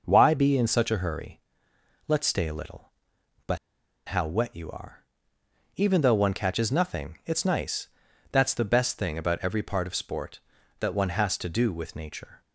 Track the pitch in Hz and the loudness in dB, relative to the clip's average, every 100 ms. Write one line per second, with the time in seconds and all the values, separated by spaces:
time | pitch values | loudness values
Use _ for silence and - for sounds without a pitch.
0 | - 98 135 139 139 135 113 - 113 104 | 6 6 6 6 2 4 2 2 0 -2
1 | 87 78 78 - _ _ _ _ _ _ | -2 -6 -10 -16 _ _ _ _ _ _
2 | - 151 - - 80 76 - - - _ | -2 -2 0 -2 -2 -4 -8 -14 -20 _
3 | _ _ _ _ - 87 _ _ _ _ | _ _ _ _ -6 -6 _ _ _ _
4 | - 95 80 90 120 87 78 - - - | -4 -2 0 -2 -2 -6 -10 -12 -14 -18
5 | _ _ _ _ _ _ _ - 196 185 | _ _ _ _ _ _ _ -2 2 4
6 | 135 107 101 95 95 - 110 143 180 80 | 6 4 4 2 -2 0 0 0 0 -4
7 | 71 82 - 165 190 135 71 - - _ | -8 -12 -6 -2 0 -2 -2 -8 -10 _
8 | _ _ _ 135 131 - 107 123 123 - | _ _ _ 2 2 0 2 2 2 -2
9 | 90 78 85 85 92 107 - 98 90 - | -2 0 -2 0 0 -2 -2 -2 -2 -6
10 | - 78 71 - _ _ _ _ 104 92 | -6 -6 -6 -14 _ _ _ _ -2 0
11 | 95 92 101 - 87 95 120 82 78 80 | 0 0 -2 -2 -4 0 0 0 -8 -8
12 | 78 - - - _ | -10 -12 -16 -20 _